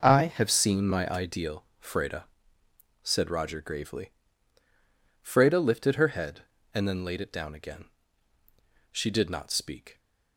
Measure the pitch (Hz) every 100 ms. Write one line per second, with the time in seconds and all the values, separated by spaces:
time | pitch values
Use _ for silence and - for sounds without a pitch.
0 | - 139 165 - 110 - 107 98 98 92
1 | 92 90 90 90 80 76 _ _ - 92
2 | 71 76 - _ _ _ _ _ _ _
3 | - - 82 85 78 80 73 76 71 62
4 | - _ _ _ _ _ _ _ _ _
5 | _ _ - 127 131 180 143 117 139 135
6 | 156 101 76 - _ _ _ 107 98 92
7 | 90 90 98 87 76 76 - 71 - _
8 | _ _ _ _ _ _ _ _ _ -
9 | 117 104 90 80 - - - 64 - -
10 | _ _ _